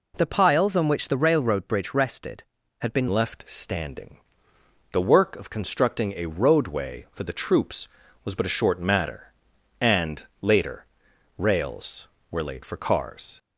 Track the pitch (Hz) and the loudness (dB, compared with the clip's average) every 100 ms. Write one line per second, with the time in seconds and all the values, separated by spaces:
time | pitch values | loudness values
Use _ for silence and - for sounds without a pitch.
0 | _ - 165 - 185 147 202 185 156 143 | _ -4 -2 4 4 4 2 2 2 0
1 | - 131 160 165 120 101 - 104 98 139 | 0 2 4 4 2 0 0 -2 0 0
2 | 131 - - 55 _ _ _ _ 117 135 | 0 -2 -12 -14 _ _ _ _ -4 -2
3 | 127 98 117 - - - - 90 76 65 | 0 0 0 -6 -10 -8 -6 -6 -6 -10
4 | 50 - _ _ _ _ _ _ _ 92 | -16 -20 _ _ _ _ _ _ _ -2
5 | 92 165 185 - - 110 98 - 123 - | 6 6 6 -6 -10 -8 -6 0 0 0
6 | 104 98 85 80 127 160 113 73 67 62 | -4 -4 -8 2 4 4 2 -6 -6 -10
7 | - - 92 - - 175 - - - _ | -16 -10 -8 -6 0 2 0 -8 -12 _
8 | _ _ - 95 90 - 107 87 90 98 | _ _ -8 -4 -4 0 0 0 0 0
9 | 76 58 - _ _ _ _ _ 120 98 | -2 -8 -20 _ _ _ _ _ 2 2
10 | 80 78 - _ 98 107 78 60 _ _ | 0 -6 -14 _ 2 2 2 -10 _ _
11 | _ _ _ - 101 92 71 52 - - | _ _ _ -2 0 0 -2 -8 -12 -14
12 | - _ _ 85 76 65 - - - 87 | -18 _ _ -6 -4 -8 -12 -10 0 0
13 | 64 - - - _ | -2 -14 -16 -18 _